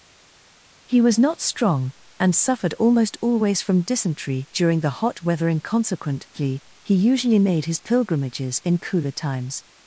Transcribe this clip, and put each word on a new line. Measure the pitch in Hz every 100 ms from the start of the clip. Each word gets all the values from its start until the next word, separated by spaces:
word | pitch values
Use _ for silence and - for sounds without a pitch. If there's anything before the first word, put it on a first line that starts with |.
| _ _ _ _ _ _ _ _ -
He | 247
was | 233 220
not | 277 330
strong, | - - 220 139 131 - - -
and | 185
suffered | 170 - 254 175
almost | - 226 240 220 -
always | 233 233 208 196
from | - 185
dysentery | 175 254 180 151 - 131 135
during | - 170 165
the | 147 127
hot | 233 -
weather; | 170 165 165
and | 160
consequently, | - 226 220 190 151 139 - - 139 131 - -
he | -
usually | 190 214 262 247 214
made | 196 165
his | 160 165
pilgrimages | - 247 233 151 135 - 131 123
in | 175
cooler | 175 - 185 139
times. | - 151 131 127 - - _